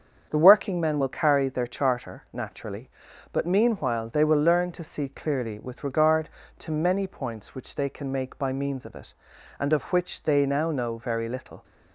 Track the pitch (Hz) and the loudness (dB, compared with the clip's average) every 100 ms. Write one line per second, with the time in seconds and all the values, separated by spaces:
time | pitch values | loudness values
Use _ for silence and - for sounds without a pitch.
0 | _ _ _ 151 175 208 - 175 165 151 | _ _ _ 6 8 8 4 -2 -2 0
1 | 135 - 156 143 135 131 120 - 139 120 | -2 0 2 2 2 -2 -4 0 0 0
2 | - 110 _ 120 107 - 110 101 127 _ | -6 -14 _ -8 -8 -8 -8 -8 -10 _
3 | - - - 156 165 190 240 208 139 117 | -20 -20 -6 -4 0 2 2 2 -2 -2
4 | 113 147 151 151 156 175 180 170 165 - | -2 0 4 4 4 2 0 -6 -8 -4
5 | 139 - 160 139 113 107 123 123 143 156 | -6 -4 -2 -2 -2 -6 -8 -6 -4 2
6 | 156 160 156 - - _ - 156 170 190 | 4 2 -2 -16 -20 _ -4 0 2 0
7 | 190 - 127 110 - 131 - - 139 - | -4 -4 -6 -6 -8 -8 -6 -4 -4 -4
8 | 139 135 131 - 135 135 139 135 - - | -4 -2 -4 -4 -4 -2 -2 -4 -8 -12
9 | - - - - - - 143 147 - 180 | -14 -20 -20 -20 -20 -6 0 0 2 0
10 | 175 - - 143 139 139 165 143 120 117 | 0 -4 2 2 2 0 0 -2 -2 -4
11 | 120 117 113 123 - 90 _ _ _ | -2 -2 -2 -6 -8 -18 _ _ _